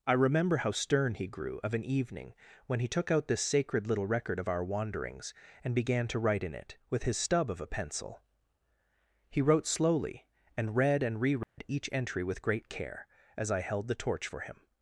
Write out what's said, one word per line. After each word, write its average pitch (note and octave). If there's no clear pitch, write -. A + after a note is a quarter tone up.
I C3
remember D3+
how A2
stern C3+
he F#2+
grew C2
of A2
an A2+
evening A#2+
when B2
he A#2+
took -
out D#3
this A#2
sacred C3+
little G#2
record G#2
of F#2
our F2+
wanderings F2
and B2
began A#2+
to A#2+
write G#2+
in E2+
it -
with B2
his -
stub E3+
of F#2
a D#2
pencil. -
He D3
wrote D#3
slowly D#3+
and A2
read C#3
and A2+
reread B2+
each -
entry A#2
with F#2
great -
care -
as A2
I F#2+
held G#2
the A#2
torch F#2+
for -
him. -